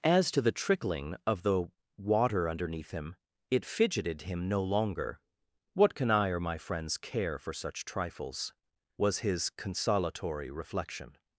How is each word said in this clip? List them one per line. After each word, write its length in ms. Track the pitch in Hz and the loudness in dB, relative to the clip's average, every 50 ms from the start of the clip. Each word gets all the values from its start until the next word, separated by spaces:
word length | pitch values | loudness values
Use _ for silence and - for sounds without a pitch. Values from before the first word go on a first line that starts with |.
| - | 6
As 280 | 160 175 185 180 - | 6 6 6 4 4
to 100 | - 139 | 0 2
the 100 | 113 113 | 2 2
trickling 640 | - - - - 196 - - 101 85 71 69 76 87 - _ | 2 2 0 0 0 0 2 -2 -2 -2 -2 -6 -8 -2 _
of 160 | 110 110 90 90 | 0 0 2 2
the 260 | 104 95 92 87 87 _ _ _ _ _ | 2 2 2 0 -2 _ _ _ _ _
Water 520 | - 95 101 104 107 120 123 107 92 85 82 | -8 2 2 4 4 4 4 4 2 2 0
underneath 400 | 82 80 90 80 82 80 76 - | 0 -2 -2 -4 -4 -6 -8 -6
him, 240 | - 82 76 80 87 _ _ _ _ _ _ _ | -8 -6 -6 -6 -10 _ _ _ _ _ _ _
it 160 | 127 120 - | 0 0 0
fidgeted 560 | - - - 220 214 - - 80 85 80 78 | -2 2 2 2 2 2 -2 -2 -2 -6 -4
him 260 | - 90 90 87 87 92 | -6 -6 -4 -2 0 0
no 160 | 101 98 95 | 0 0 2
longer. 560 | 92 98 107 110 104 90 73 69 57 57 _ _ _ _ _ _ _ _ _ _ _ _ | 2 2 2 2 2 0 -2 -4 -6 -6 _ _ _ _ _ _ _ _ _ _ _ _
"What 200 | 180 202 196 - | 4 4 4 4
can 160 | - 135 113 | 0 2 4
I 200 | 110 107 104 95 | 4 4 4 2
or 100 | 90 87 | 0 0
my 160 | 87 85 82 | -2 -2 -4
friends 400 | 82 - - 95 82 80 80 - | -6 -4 -4 -4 -4 -4 -6 -8
care 420 | - - - - 120 98 85 76 71 | -8 -8 -6 -2 -2 0 0 -2 -4
for 140 | - 82 | -6 -8
such 320 | 76 - - 78 - - - | -8 -6 -8 -8 -8 -8 -12
trifles?" 720 | - - 101 90 85 - - 73 69 71 - - - _ _ _ _ _ _ _ _ _ | -6 -4 -4 -4 -4 -6 -8 -8 -8 -6 -8 -10 -10 _ _ _ _ _ _ _ _ _
was 220 | - 98 104 95 - | 0 0 2 2 0
his 320 | - 107 92 85 - - | 0 0 0 0 -2 -6
consolatory 1000 | _ - - 101 87 - - 120 104 101 90 82 - - - 87 76 73 71 65 | _ -6 -8 -6 -6 -2 0 2 2 2 2 -2 -4 -4 -6 -4 -4 -4 -6 -6
reflection. 680 | 71 80 78 - - 95 82 - - - 67 58 - _ _ _ _ | -8 -8 -8 -4 -4 -6 -6 -6 -10 -12 -12 -14 -18 _ _ _ _